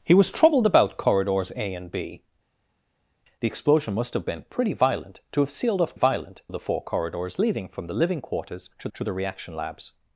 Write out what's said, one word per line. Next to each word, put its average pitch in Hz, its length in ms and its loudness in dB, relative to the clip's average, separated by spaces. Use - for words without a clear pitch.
He - 120 4
was 190 160 6
troubled 302 340 4
about 147 320 4
Corridors 98 580 2
A 101 200 -4
and 90 160 -10
B. 87 320 -6
The 117 60 0
explosion 143 480 2
must 117 200 -4
have 101 100 -2
been 85 240 -6
pretty 233 240 -2
violent 101 480 -2
to - 80 0
have 139 100 2
sealed 214 300 0
off - 160 -2
violent 98 520 -2
of - 60 -12
the 90 80 -6
four - 220 -2
corridors 87 560 -4
leading 143 300 -2
from - 180 -8
the 87 80 -6
living 170 260 0
quarters 90 580 -8
to - 160 -8
to - 100 -8
the 104 100 -2
reaction 95 420 -6
labs. 80 380 -8